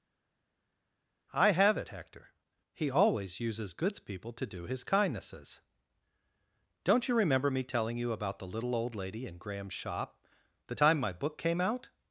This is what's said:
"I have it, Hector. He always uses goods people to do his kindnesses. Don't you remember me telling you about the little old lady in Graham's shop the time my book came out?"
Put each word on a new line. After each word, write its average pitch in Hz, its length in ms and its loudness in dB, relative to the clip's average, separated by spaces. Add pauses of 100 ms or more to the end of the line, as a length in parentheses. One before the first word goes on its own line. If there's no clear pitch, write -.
(1300)
"I 165 180 4
have 196 260 4
it, 101 120 -4
Hector. - 440 -14 (400)
He 151 160 -2
always 127 500 2
uses 107 340 -2
goods 196 260 -2
people 107 340 -8
to 127 140 -4
do 87 180 -8
his 123 180 -6
kindnesses. 151 800 -2 (1200)
Don't 240 240 4
you 247 80 0
remember 143 360 4
me 131 120 0
telling 117 340 0
you 120 160 -2
about 101 260 -2
the 95 80 -8
little 113 280 -2
old 117 200 -2
lady 101 320 -6
in 90 100 -10
Graham's 98 360 -6
shop - 540 -6 (400)
the 120 80 -6
time 151 280 4
my 104 120 0
book 139 260 -4
came 170 220 0
out?" 220 280 -2 (220)